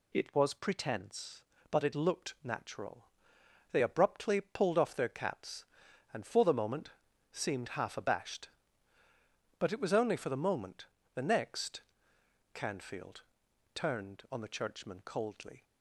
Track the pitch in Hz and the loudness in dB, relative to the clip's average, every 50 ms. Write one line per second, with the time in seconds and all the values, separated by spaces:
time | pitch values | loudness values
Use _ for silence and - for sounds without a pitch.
0 | _ _ - - - - - 143 139 139 - _ - - 190 - - 147 120 95 | _ _ 0 0 0 2 4 4 4 4 2 _ -4 -4 -2 -2 -2 -2 -2 -2
1 | 98 104 - - - - - - _ _ _ _ _ _ - 151 143 147 - 143 | -4 -10 -12 -12 -12 -12 -16 -18 _ _ _ _ _ _ 2 2 2 2 0 2
2 | 151 180 175 - _ - - _ - 123 113 - - - - - 101 - - 120 | 2 2 0 0 _ -14 -14 _ -6 -6 -6 -6 -6 -14 -10 -10 -10 -10 -10 -16
3 | - _ _ _ _ _ _ _ _ _ _ _ _ _ - 151 123 113 - 160 | -20 _ _ _ _ _ _ _ _ _ _ _ _ _ 2 2 2 4 6 4
4 | 185 208 - - - - 202 202 - _ _ - 208 180 165 170 151 - - - | 4 4 4 -4 0 0 0 0 0 _ _ 2 2 4 6 4 4 4 2 -2
5 | 127 113 _ - 127 98 - _ - - - - - _ _ - - - - _ | -2 -2 _ -4 -4 -4 -4 _ -12 -12 -12 -12 -14 _ _ -20 -20 -20 -20 _
6 | _ _ - 113 98 - - 233 233 175 143 120 107 107 123 156 - - - _ | _ _ -10 -10 -10 2 4 4 6 6 4 4 0 -2 -2 -6 -8 -12 -20 _
7 | _ _ _ _ _ _ - - - 170 147 123 120 117 - 147 123 104 - - | _ _ _ _ _ _ -10 -4 -2 -2 -2 -2 -4 -4 -2 -2 -2 -2 -4 -2
8 | 98 - 110 87 - - - - - - _ _ _ _ _ _ _ _ _ _ | 2 2 2 2 0 -10 -12 -12 -14 -18 _ _ _ _ _ _ _ _ _ _
9 | _ _ _ _ _ _ _ _ _ _ _ _ 185 156 196 269 247 165 190 214 | _ _ _ _ _ _ _ _ _ _ _ _ 0 0 2 0 0 4 4 4
10 | 247 233 185 - - 151 135 131 156 196 190 131 98 92 - - - _ _ _ | 6 4 2 0 0 -4 -2 0 2 0 0 0 -2 -8 -10 -18 -20 _ _ _
11 | _ _ _ 131 131 170 226 180 117 - - - - - - - _ _ _ _ | _ _ _ -4 0 2 2 2 2 -2 -6 -8 -8 -8 -10 -14 _ _ _ _
12 | _ _ _ _ _ _ _ _ _ _ _ - 139 110 101 92 - - 104 90 | _ _ _ _ _ _ _ _ _ _ _ -6 -4 -4 -4 -6 -10 -10 -10 -10
13 | 92 92 101 - _ _ _ _ _ _ _ _ _ _ _ - - 160 127 110 | -10 -12 -16 -20 _ _ _ _ _ _ _ _ _ _ _ -4 -2 -2 -2 -2
14 | 98 98 98 - - _ 139 120 110 - - - 120 104 - - - 110 92 92 | -4 -8 -12 -16 -12 _ -8 -8 -6 -8 -4 -4 -4 -4 -4 -8 -12 -12 -12 -12
15 | - - - 131 110 107 104 - - - 131 131 _ _ _ _ | -14 -8 -6 -4 -4 -4 -8 -12 -16 -16 -16 -18 _ _ _ _